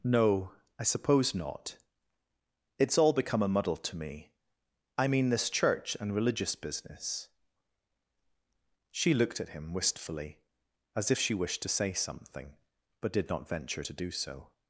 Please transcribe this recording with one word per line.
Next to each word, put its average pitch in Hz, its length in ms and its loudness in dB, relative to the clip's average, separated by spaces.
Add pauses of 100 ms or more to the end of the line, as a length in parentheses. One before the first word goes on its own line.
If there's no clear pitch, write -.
"No, 110 500 4 (260)
I 120 40 -4
suppose 135 520 2
not. - 420 -6 (1000)
It's 131 180 4
all 156 160 6
become 123 300 2
a 98 40 2
muddle 98 300 2
to - 180 -8
me. 76 380 -10 (640)
I 131 100 2
mean 135 220 4
this 120 200 2
church - 500 0
and 101 160 -2
religious 110 400 0
business." - 760 -8 (1600)
She - 220 2
looked 117 260 2
at 87 100 -6
him 80 240 -8
wistfully, 78 680 -4 (540)
as 104 140 -2
if 131 80 4
she - 160 0
wished 90 280 -2
to 98 60 -6
say 98 260 -2
something, - 600 -8 (440)
but 104 120 -4
did 95 160 0
not 76 200 -4
venture 76 360 -6
to 73 120 -8
do 87 180 -6
so. - 400 -10 (180)